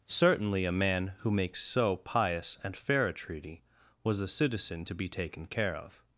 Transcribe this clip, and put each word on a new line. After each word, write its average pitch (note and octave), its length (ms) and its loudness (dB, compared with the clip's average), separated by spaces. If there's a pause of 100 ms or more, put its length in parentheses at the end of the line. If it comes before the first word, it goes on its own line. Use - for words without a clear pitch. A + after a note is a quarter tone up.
Certainly, G#2 580 4
a F2+ 60 2
man F#2+ 480 2
who A2+ 120 0
makes F#2+ 300 0
so A2 340 2
pious F2 680 0
and F#2+ 120 -6
fair C3+ 320 2
a F2 60 -2
treaty D#2 500 -10 (400)
was G#2+ 160 2
a G2 80 0
citizen G2 580 -2
to F2 100 -6
be F#2 140 -4
taken E2 360 -6
care G2 300 -2
of! - 280 -14 (140)